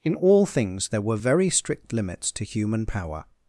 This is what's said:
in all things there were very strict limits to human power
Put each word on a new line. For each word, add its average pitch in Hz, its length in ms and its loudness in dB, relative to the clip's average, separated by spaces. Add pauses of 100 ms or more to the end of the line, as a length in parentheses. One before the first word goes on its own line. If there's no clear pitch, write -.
in 156 120 0
all 196 300 6
things 95 440 -2
there 107 120 -2
were 110 160 -2
very 135 340 2
strict - 440 -4
limits 101 400 -4
to - 120 -8
human 110 420 -2
power 82 420 -6 (240)